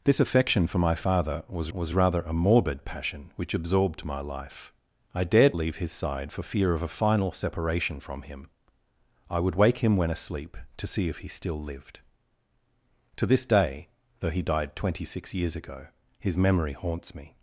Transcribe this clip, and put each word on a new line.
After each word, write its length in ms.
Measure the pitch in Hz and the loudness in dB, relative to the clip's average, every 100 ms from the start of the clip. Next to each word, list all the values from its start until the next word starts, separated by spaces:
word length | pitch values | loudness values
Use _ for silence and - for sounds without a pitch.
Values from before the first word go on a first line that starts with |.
This 160 | - 135 | 4 4
affection 460 | 139 127 127 104 | 4 4 4 2
for 140 | 82 92 | 2 2
my 160 | 87 | 2
father 480 | 82 95 92 78 76 - | 2 2 2 2 -4 -6
was 260 | 90 82 | -6 -4
was 260 | 95 82 | -4 0
rather 280 | 87 92 85 | 4 4 2
a 100 | 80 | -2
morbid 520 | 82 90 117 80 69 | 0 6 6 4 -4
passion 480 | - 87 - 71 71 | -8 -8 -8 -10 -14
which 200 | - 85 | -8 -4
absorbed 500 | 92 82 95 95 78 | -4 2 4 4 0
my 160 | 76 71 | -8 -6
life. 520 | 71 69 69 - - _ _ _ _ | -6 -8 -10 -16 -18 _ _ _ _
I 100 | 90 | -4
dared 320 | 90 110 139 | 2 6 6
leave 220 | 85 80 78 | 4 -4 -4
his 160 | 85 | -4
side 400 | - 76 69 71 | -2 -4 -4 -6
for 100 | - | -8
fear 300 | 85 107 92 | -4 0 2
of 100 | 82 | 2
a 60 | 85 | -2
final 420 | - 107 107 95 | 0 2 2 0
separation 720 | - 87 - 80 85 - 73 | -2 -4 -2 -2 -2 -2 -6
from 220 | - 67 | -10 -10
him. 260 | 69 69 71 _ _ _ _ _ _ _ _ | -10 -14 -16 _ _ _ _ _ _ _ _
I 100 | 85 | 0
would 160 | 92 | 0
wake 220 | 87 107 - | 4 4 6
him 180 | 110 | 2
when 160 | 101 82 | 4 2
asleep 460 | 80 - 76 76 - - | 0 -4 -6 -8 -14 -16
to 120 | - 95 | -8 -4
see 200 | - 85 | -2 -2
if 120 | - | -4
he 100 | 80 | -8
still 300 | - 90 78 | -6 -4 -6
lived. 420 | 73 67 - - _ _ _ _ _ _ _ _ _ _ _ | -6 -10 -14 -20 _ _ _ _ _ _ _ _ _ _ _
To 100 | - | -4
this 200 | 101 127 | 2 2
day, 420 | - 104 80 69 - _ _ _ | 4 2 2 -4 -14 _ _ _
though 100 | 85 | -4
he 120 | 82 | -2
died 340 | 82 78 76 | 0 -2 -2
twenty 300 | - 95 85 | -4 -4 -4
six 280 | 78 90 - | -6 -8 -6
years 220 | 95 85 | -2 -2
ago, 320 | 80 - 67 67 _ _ _ | -4 -10 -14 -16 _ _ _
his 160 | 101 | -2
memory 380 | 82 95 95 76 | 2 4 4 2
haunts 420 | 69 87 85 - | -4 -4 -4 -8
me. 160 | 71 71 _ | -12 -18 _